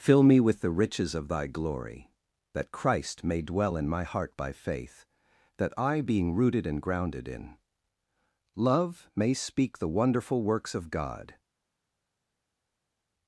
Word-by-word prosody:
Fill 140 -1 +8
me 135 -1 +10
with 110 -3 +3
the 90 - 0
riches 90 -3 0
of 80 -3 -5
Thy 75 -2 -2
glory, 75 -3 -7 0.5
that - - -5
Christ - - -1
may 85 0 -1
dwell 95 +2 0
in 75 -2 -2
my 85 +4 -2
heart 80 - -5
by - - -6
faith, - - -8 0.5
that - - -1
I 140 +5 +1
being 100 -10 +1
rooted 120 0 +2
and 75 -3 -3
grounded 90 -8 -3
in 65 -2 -12 1.0
Love 170 +10 +1
may 110 +6 +2
speak 130 -1 -1
the 80 -2 -3
wonderful 125 +3 +2
Works 110 +1 -1
of 95 -9 -6
God. 75 -6 -7
95 Hz, 145 wpm, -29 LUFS, 80-125 Hz, 1.0 s, me